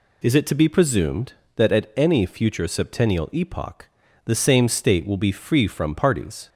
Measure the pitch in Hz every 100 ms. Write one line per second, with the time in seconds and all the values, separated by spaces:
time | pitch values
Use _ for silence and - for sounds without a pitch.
0 | _ _ 120 143 139 139 160 - 160 110
1 | 78 71 123 - _ - 107 107 - -
2 | 160 151 95 - 110 - 85 - 92 -
3 | 117 87 78 160 180 - - - - _
4 | _ _ - 113 - 127 120 - - 90
5 | 98 98 101 - - 160 98 - 76 73
6 | 139 87 - - -